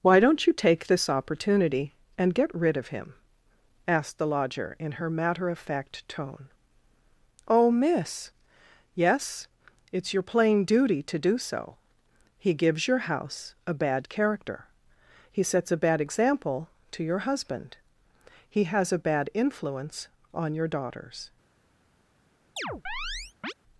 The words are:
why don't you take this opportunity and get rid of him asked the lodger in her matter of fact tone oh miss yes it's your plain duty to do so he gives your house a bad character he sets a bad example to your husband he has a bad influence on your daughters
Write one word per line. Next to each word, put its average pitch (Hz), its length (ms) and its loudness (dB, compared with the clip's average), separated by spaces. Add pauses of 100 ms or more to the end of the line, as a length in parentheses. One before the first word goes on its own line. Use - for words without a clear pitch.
why 185 180 8
don't 285 280 4
you 339 60 4
take 165 340 2
this 180 220 2
opportunity 147 840 0 (240)
and 185 160 2
get 269 220 0
rid 165 200 2
of 131 120 -6
him - 260 -10 (720)
asked 160 320 0
the 156 100 -2
lodger 139 500 -4
in 151 160 -8
her 165 160 -6
matter 170 400 -2
of 170 80 -4
fact - 500 -8
tone 135 420 -12 (960)
oh 233 240 6
miss 240 600 0 (600)
yes 180 540 0 (440)
it's 185 220 -4
your 190 100 0
plain 214 420 4
duty 214 360 4
to - 160 -6
do 180 220 0
so - 380 -8 (600)
he 190 160 0
gives 160 340 2
your 254 220 0
house - 460 -8 (100)
a 175 80 -2
bad 135 340 0
character 208 600 -4 (640)
he 196 120 -2
sets - 280 0
a 165 120 0
bad 160 180 2
example 160 680 0 (220)
to 170 140 -6
your 170 140 -2
husband 254 580 -6 (720)
he 208 160 0
has 180 260 0
a 175 80 0
bad 151 340 0
influence 160 760 -4 (240)
on 156 220 -4
your 160 120 -2
daughters 139 640 -8 (2500)